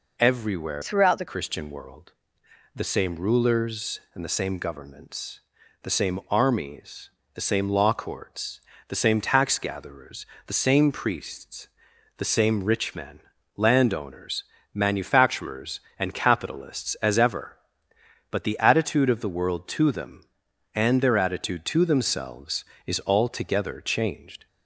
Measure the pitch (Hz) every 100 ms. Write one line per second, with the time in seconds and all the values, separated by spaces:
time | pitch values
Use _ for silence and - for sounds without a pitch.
0 | _ _ 120 127 107 92 78 73 73 202
1 | 190 117 - 92 - - 76 71 67 69
2 | - _ _ _ _ - _ - - 107
3 | 92 85 95 120 120 117 113 110 - -
4 | _ 98 85 - 95 95 90 73 69 71
5 | 71 - - - _ _ _ _ - -
6 | 98 92 - 104 131 113 71 71 - -
7 | - _ _ - - 98 98 98 104 -
8 | - 69 - - - - _ - _ -
9 | 113 110 - 135 139 - 78 73 71 69
10 | 67 - - - - - 131 143 147 -
11 | 117 80 - - - - - _ _ _
12 | _ _ - - 110 107 95 113 - 85
13 | 73 73 _ _ _ - 110 127 123 87
14 | 69 65 - - - _ _ 104 101 101
15 | 90 135 127 - 76 65 71 - _ _
16 | 92 - 123 117 95 69 69 - - -
17 | 107 104 120 87 - _ _ _ _ _
18 | _ _ _ 104 - 104 113 147 160 151
19 | 131 113 104 87 90 87 - - 151 95
20 | 62 - _ _ _ _ _ 110 113 127
21 | 131 110 92 90 - 87 - 160 175 139
22 | 117 - 65 62 69 - - - - 90
23 | - 101 120 - - 101 87 67 - -
24 | 110 73 78 - - _